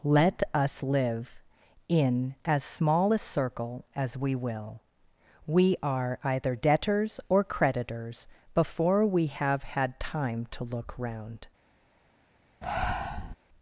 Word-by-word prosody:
Let 150 +7 +5
us 140 -2 +1
live 125 -4 -1 0.5
in 130 -5 +2
as 150 -4 +2
small 165 - +3
a 220 - +4
circle 125 - -4
as 135 -2 -2
we 135 0 -1
will, 115 -3 -6 0.6
we 180 +4 +5
are 130 -3 -2
either 130 -1 0
debtors 205 - +2
or 195 +2 +6
creditors 120 - -2 0.3
before 175 +6 +3
we 175 -5 +3
have 140 -1 -1
had 130 -1 -2
time 120 -6 -3
to - - -7
look 120 -1 -7
round." 115 -2 -8
135 Hz, 110 wpm, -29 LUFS, 125-160 Hz, 0.6 s, or